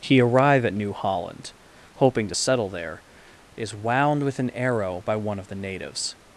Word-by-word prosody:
He 135 -2 +5
arrive 130 +2 +6
at 90 - 0
New 100 0 -4
Holland, - - -5 0.4
hoping 125 -5 +3
to 85 - -6
settle 120 +1 +1
there. 85 -4 -9 0.5
Is 110 -2 -7
wound 140 +7 +1
with 140 -1 -3
an 125 -2 -1
arrow 110 -8 -2
by 110 - -1
one 105 -2 -5
of 95 - -16
the 100 - -11
natives. 95 -2 -6
110 Hz, 180 wpm, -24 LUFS, 100-130 Hz, 0.5 s, arrive